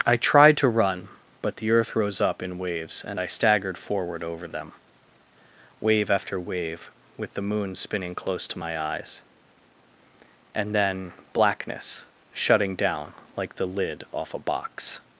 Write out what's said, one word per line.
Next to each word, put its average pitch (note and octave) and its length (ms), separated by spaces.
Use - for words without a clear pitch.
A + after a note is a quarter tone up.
I A#2+ 100
tried D3 420
to C#3 100
run G2+ 420
but G#2 160
the A2 140
earth A2+ 240
rose G#2 260
up F#2+ 200
in F2+ 160
waves E2+ 480
and G2 140
I F#2 80
staggered G2 520
forward F2 460
over E2+ 240
them, D#2 240
wave G#2+ 300
after G2 300
wave, F2 480
with G#2+ 160
the G#2 80
moon G2+ 340
spinning F#2 380
close F#2 340
to - 120
my E2+ 220
eyes, D#2 420
and G#2 200
then F#2+ 380
blackness - 720
shutting G2+ 400
down E2+ 380
like F#2+ 200
the F#2+ 100
lid F#2 460
off D#2 220
a D#2 40
box. - 600